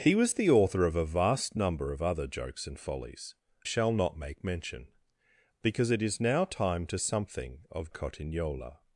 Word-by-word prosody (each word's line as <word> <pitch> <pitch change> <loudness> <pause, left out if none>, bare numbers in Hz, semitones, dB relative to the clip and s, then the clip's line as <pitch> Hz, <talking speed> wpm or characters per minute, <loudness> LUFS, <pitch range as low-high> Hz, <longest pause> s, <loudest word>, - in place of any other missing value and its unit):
He 155 - +7
was 240 +2 +5
the 230 -7 +3
author 95 -2 +7
of 85 - -3
a 85 -1 +2
vast 90 +11 +2
number 85 -9 -1
of 70 - -9
other 85 -4 0
jokes 65 -1 -7
and - - -11
follies, 65 -2 -8 0.3
shall 115 -1 +2
not 90 -7 +1
make 75 +3 -11
mention, 90 -3 -5 0.7
because 115 +2 +2
it 115 -2 +3
is 110 0 0
now 135 +11 +4
time 90 - -2
to 95 - -3
something 90 - -3
of 80 0 -8
Cotignola. 75 -4 -6
90 Hz, 175 wpm, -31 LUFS, 80-110 Hz, 0.7 s, He